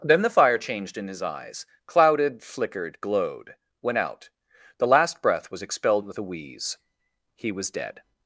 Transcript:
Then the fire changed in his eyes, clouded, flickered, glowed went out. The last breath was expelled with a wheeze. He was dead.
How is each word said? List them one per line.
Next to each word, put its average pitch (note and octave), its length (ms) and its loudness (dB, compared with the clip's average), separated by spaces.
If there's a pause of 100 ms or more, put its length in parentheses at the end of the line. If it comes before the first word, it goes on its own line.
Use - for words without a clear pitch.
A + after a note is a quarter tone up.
Then D#3+ 200 4
the A3+ 80 0
fire B2+ 260 6
changed G#2 400 -8
in G2+ 120 -8
his F#2+ 140 -10
eyes, D2+ 440 -10 (200)
clouded, D3 560 4
flickered, F#2+ 580 -8
glowed F2 560 -4 (260)
went A#2 160 -2
out. E2 320 -4 (500)
The B2 80 2
last D3 340 4
breath F2+ 300 0
was F#2 120 -12
expelled G#2 420 -2
with G2 120 -12
a A2 60 -8
wheeze. D#2 540 -10 (580)
He G#2+ 180 -6
was F#2+ 180 -8
dead. A#1+ 300 -10 (240)